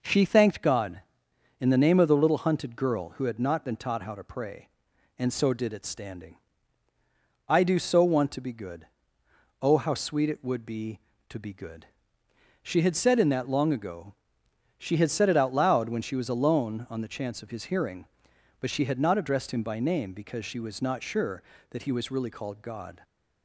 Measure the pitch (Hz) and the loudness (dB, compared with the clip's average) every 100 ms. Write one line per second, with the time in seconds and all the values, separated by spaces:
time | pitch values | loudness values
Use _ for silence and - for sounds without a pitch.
0 | - 196 190 220 107 - 156 123 104 85 | 2 2 6 6 6 4 2 2 0 -8
1 | _ _ _ _ _ _ 127 131 151 185 | _ _ _ _ _ _ 2 6 6 6
2 | 160 147 156 151 165 156 127 117 131 107 | 6 6 4 2 0 -2 -4 -6 -4 -4
3 | 85 - 127 110 131 156 135 110 131 117 | -6 -4 -4 -2 -2 -2 -4 -6 -4 -6
4 | 107 101 - - 107 - - _ _ _ | -6 -12 -12 -10 -10 -12 -20 _ _ _
5 | _ - 123 - 139 123 117 104 - - | _ -4 -2 2 0 2 -4 -6 -10 -10
6 | 101 90 85 - _ _ _ _ _ _ | -10 -12 -14 -20 _ _ _ _ _ _
7 | _ _ _ _ - 160 185 185 - 175 | _ _ _ _ 2 4 4 2 4 4
8 | 175 151 143 - 127 113 95 85 - _ | 6 4 2 -4 -10 -12 -12 -14 -18 _
9 | _ _ _ _ _ _ 135 151 131 - | _ _ _ _ _ _ 4 4 2 -4
10 | - 151 151 147 127 123 113 110 110 107 | -2 -2 -2 -4 -6 -6 -6 -8 -8 -10
11 | _ _ _ 117 104 98 87 82 - _ | _ _ _ -12 -12 -12 -14 -16 -20 _
12 | _ _ _ _ _ _ - 175 175 160 | _ _ _ _ _ _ -2 2 2 2
13 | 247 247 165 131 131 135 156 131 95 85 | 4 4 4 2 0 0 2 0 -4 -12
14 | 98 _ _ _ _ _ _ _ - 160 | -16 _ _ _ _ _ _ _ -2 2
15 | 160 - 202 160 131 135 180 139 113 117 | 2 4 4 6 4 2 4 2 2 -4
16 | - 131 123 120 143 160 113 110 120 113 | -4 -6 -4 0 2 2 0 -6 -8 -8
17 | 110 - 131 - 104 117 - 185 120 90 | -8 -6 -8 -8 -12 -12 -4 -4 -4 -8
18 | - _ _ _ _ _ 127 - 131 127 | -18 _ _ _ _ _ -6 -2 -2 2
19 | 156 202 151 135 - 123 113 110 135 175 | 2 2 0 -2 -2 -6 -4 -4 -2 -2
20 | 98 95 101 120 104 120 113 101 131 127 | -4 -10 -10 -10 -8 -8 -8 -4 -4 -4
21 | - 214 135 90 _ - _ 123 147 120 | -4 -4 -4 -6 _ -20 _ -8 -4 -4
22 | 113 131 120 - 104 104 117 110 90 87 | -2 -4 -6 -8 -10 -10 -12 -12 -14 -18
23 | _ _ _ _ | _ _ _ _